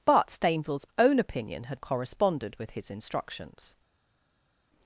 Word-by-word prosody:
But 295 -1 +6
Stainville's 155 -5 +2
own 250 +4 +6
opinion 125 - -5
had 135 -1 -10
corresponded 130 - -2
with 110 -1 -10
his 110 -4 -9
instructions. 105 +2 -6
140 Hz, 110 wpm, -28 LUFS, 115-185 Hz, -, But